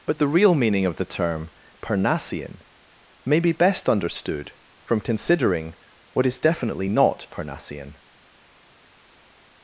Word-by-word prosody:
But 150 - -3
the 145 - +2
real 175 +5 +5
meaning 105 -8 +1
of 90 -4 -3
the - - -3
term 80 -1 -4 0.3
Parnassian 95 -1 +1 0.7
may 150 +5 +3
be 170 0 +2
best 180 +4 +2
understood 85 -6 -2 0.3
from 115 -2 -2
considering 105 - +1 0.4
what 130 - +1
is 125 0 +3
definitely 125 - -1
not 105 - +1
Parnassian. 70 0 -7
115 Hz, 120 wpm, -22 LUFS, -, 0.7 s, real